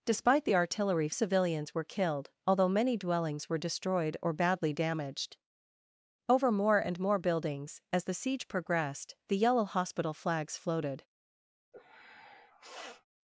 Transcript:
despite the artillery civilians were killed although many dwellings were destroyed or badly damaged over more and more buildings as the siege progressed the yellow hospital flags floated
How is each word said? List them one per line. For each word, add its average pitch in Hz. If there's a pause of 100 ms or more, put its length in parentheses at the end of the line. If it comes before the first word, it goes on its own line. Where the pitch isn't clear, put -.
despite 254
the 214
artillery 175
civilians 180
were 160
killed 156 (160)
although 185
many 226
dwellings 170
were 165
destroyed 170
or 170
badly 175
damaged 160 (920)
over 254
more 208
and 180
more 196
buildings 156 (100)
as 180
the 185
siege 262
progressed 165 (100)
the 202
yellow 226
hospital 180
flags 160
floated 156 (2250)